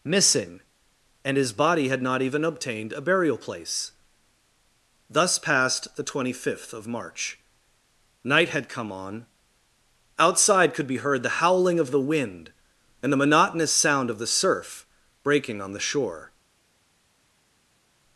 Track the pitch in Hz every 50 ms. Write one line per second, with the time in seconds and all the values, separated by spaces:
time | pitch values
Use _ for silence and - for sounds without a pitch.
0 | _ - 175 196 180 - - 127 101 87 87 95 _ _ _ _ _ _ _ _
1 | _ _ _ _ _ 131 135 139 135 120 104 101 147 160 175 165 139 127 135 127
2 | 127 127 127 127 131 131 131 151 156 165 156 - - 139 113 107 110 110 - 151
3 | 139 170 185 190 180 151 117 - - - 101 85 82 - - - - - _ _
4 | _ _ _ _ _ _ _ _ _ _ _ _ _ _ _ _ _ _ _ _
5 | _ _ 113 147 175 180 - - - 165 147 131 127 127 - - - - _ -
6 | 131 - - 143 127 127 123 - - 143 104 - - - - 113 101 113 120 113
7 | 92 80 - - - - - _ _ _ _ _ _ _ _ _ _ _ _ _
8 | _ _ _ _ - 120 143 160 175 - - 147 117 - - 127 113 104 95 95
9 | 95 95 101 113 117 _ _ _ _ _ _ _ _ _ _ _ _ _ _ _
10 | _ _ _ - 160 175 180 - - - 202 190 175 151 - - 147 131 131 117
11 | 110 147 139 127 120 120 - - 160 175 185 185 185 180 175 170 156 127 135 143
12 | 131 139 160 156 131 104 90 87 82 - _ _ _ _ _ _ _ _ _ _
13 | - 135 143 135 139 147 151 160 185 202 165 165 160 143 - - - 160 143 139
14 | 127 117 110 101 117 - - - - 190 131 90 - - - - - _ _ _
15 | _ _ _ _ _ 143 147 143 135 - 107 101 98 95 101 101 - - - 147
16 | 127 98 82 78 78 - _ _ _ _ _ _ _ _ _ _ _ _ _ _
17 | _ _ _ _ _ _ _ _ _ _ _ _ _ _ _ _ _ _ _ _
18 | _ _ _